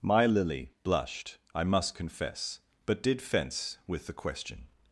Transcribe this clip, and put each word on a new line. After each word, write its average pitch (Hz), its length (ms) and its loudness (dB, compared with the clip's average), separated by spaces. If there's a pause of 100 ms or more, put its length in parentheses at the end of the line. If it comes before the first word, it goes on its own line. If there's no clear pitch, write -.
My 107 220 6
Lily 82 460 2 (100)
blushed, - 580 -2 (160)
I 82 80 0
must 92 320 2
confess, - 640 -6 (260)
but 107 160 0
did 131 180 2
fence - 680 -2
with 87 180 -4
the - 80 -10
question. 62 520 -8 (260)